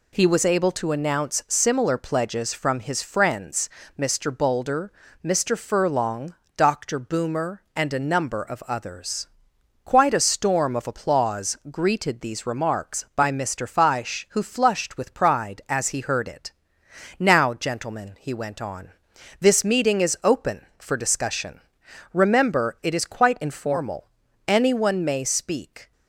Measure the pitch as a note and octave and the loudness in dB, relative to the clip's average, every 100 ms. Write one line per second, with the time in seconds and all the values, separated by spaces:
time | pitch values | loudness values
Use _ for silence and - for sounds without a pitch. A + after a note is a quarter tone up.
0 | _ - F3+ E3 F#3 F3 F3+ - E3 D3+ | _ 2 4 4 4 2 0 0 -2 -2
1 | D3 C#3+ D3 - - - A#3 C4 G#3+ B2 | 0 -2 -2 -6 -4 0 2 2 0 0
2 | - C3+ A#2 A#2 A#2 - C#3 B2+ A2 C3 | 0 -2 0 -4 -6 -4 -2 -2 -4 -8
3 | - G3 F#3+ A2 F2 - - - - - | -4 0 0 0 -6 -6 -6 -10 -18 -4
4 | C3+ - D3+ B2 C#3 B2 B2+ D3 G3+ _ | -4 -2 -4 0 0 0 -2 -6 -6 _
5 | - _ D#3+ F#3 - A#3 - G3+ F#3 C3+ | -20 _ -2 -2 -2 -4 -2 0 2 2
6 | A2+ A2+ D3+ - _ - D3 - - C#3+ | 0 -4 -10 -16 _ 2 2 2 -8 -8
7 | B2 E3 E3 D#3+ E3+ G3+ _ - D3+ C3+ | -4 -2 -2 -2 -4 -8 _ -4 -2 -2
8 | C#3+ F3 D3 G#2+ - A#2+ - A#2+ G2+ F2+ | 0 0 0 -6 -6 -10 -6 -6 -6 -12
9 | - - - _ _ _ _ _ - B3+ | -10 -10 -10 _ _ _ _ _ 2 4
10 | C#4 G3+ - - G3+ F3+ C#3+ B2 A#2+ - | 6 2 0 2 2 2 2 -2 -6 -6
11 | - C#3+ A2+ G2+ G2 - C#3+ - C#3 A3 | 2 2 2 -2 -6 -8 -10 -2 0 0
12 | D3+ A#2+ A#2 A2 B2 A#2+ D#3+ A#2 - - | -4 -6 -8 -6 -6 -2 0 -2 -4 -10
13 | - - C#3+ C3+ B2+ - A#2+ - D#3+ B2+ | -6 0 0 0 -4 -6 -4 2 4 2
14 | A#2 - - G#3+ - - B3+ G3 - - | -4 -10 -6 -6 -4 2 2 2 -8 -10
15 | B2+ - F3 C3 G#2 G2+ - C3+ B2+ C#3 | -12 2 2 2 -4 -12 -4 -2 -2 -6
16 | B2+ B2+ G2 D2 - _ _ _ _ - | -2 -2 -2 -12 -18 _ _ _ _ -20
17 | - - F#3+ F3 C3 A#2+ C#3 A#2 A#2 A2 | -20 -2 4 6 4 0 -6 -6 -8 -10
18 | G2+ G2 - A#2 G#2+ G2+ G#2+ F#2 F2+ _ | -12 -12 -8 -6 -8 -8 -10 -10 -14 _
19 | _ _ - - F#3+ G3 G3 B3 A3 G3+ | _ _ -20 2 4 4 2 2 2 2
20 | F3 - F#3 B3+ - G2 - _ - B2+ | 0 2 2 2 0 -8 -16 _ -6 -4
21 | A#2 - A2+ - F#2+ - _ _ - - | -2 -2 -2 -4 -8 -14 _ _ -20 -20
22 | - E3+ G3 A#3 C4+ D#3 A#2 - E3+ E3 | -6 2 4 4 4 2 -2 -2 -4 -4
23 | - - B3 B3 D3+ - D3 C#3+ B2+ E2 | -6 2 2 2 -6 -6 -4 -2 -4 -10
24 | _ _ _ _ - G#3 B3+ A#3+ G#3+ F#3+ | _ _ _ _ 0 2 4 2 2 2
25 | D#3+ C3+ C3 - - D3 E2 - - _ | 0 -2 -2 -4 -4 -6 -8 -20 -20 _